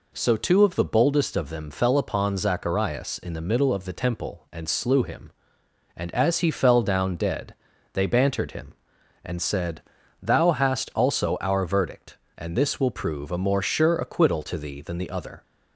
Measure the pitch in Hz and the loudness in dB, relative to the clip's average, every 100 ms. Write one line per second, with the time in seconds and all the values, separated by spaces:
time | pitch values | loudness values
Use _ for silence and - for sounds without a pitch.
0 | _ - - 110 - 175 101 - 82 110 | _ -4 0 0 4 6 6 4 2 4
1 | 131 143 - 95 71 80 78 - 123 139 | 4 4 0 -2 -4 -6 -8 0 2 2
2 | - 101 101 98 98 90 87 92 104 71 | 0 0 0 0 0 0 0 0 -2 -4
3 | - - 90 80 82 117 139 98 92 87 | -8 -10 -6 -4 0 2 2 0 -4 -2
4 | 127 117 71 - _ 80 80 - 117 135 | -2 -2 -6 -8 _ -8 -6 -4 2 2
5 | 82 60 60 _ _ _ _ _ _ - | 2 -6 -14 _ _ _ _ _ _ -10
6 | 87 - 147 165 165 - 127 123 101 95 | -6 0 0 2 -2 4 4 4 4 2
7 | 95 87 101 73 - - _ _ _ - | 0 0 -2 -2 -8 -20 _ _ _ -2
8 | 95 120 139 - 85 - 69 - _ _ | 2 2 2 0 -6 -6 -12 -20 _ _
9 | _ _ 90 87 - 98 87 82 _ _ | _ _ -8 -6 -2 -2 -2 -6 _ _
10 | _ _ 98 127 170 127 135 131 - - | _ _ 0 4 4 2 0 0 -4 0
11 | 127 - 82 87 95 98 87 98 82 - | 0 2 -2 0 0 0 2 0 0 -6
12 | - - _ - 82 87 143 - 131 - | -20 -20 _ -10 -4 0 0 0 -2 0
13 | 90 76 73 87 98 98 - - - 170 | -4 -4 -4 -2 0 0 0 0 2 0
14 | - - 160 82 - 85 73 71 73 87 | -4 2 2 2 -4 -6 -6 -8 -6 -6
15 | 90 90 80 - _ _ _ | -4 -6 -8 -16 _ _ _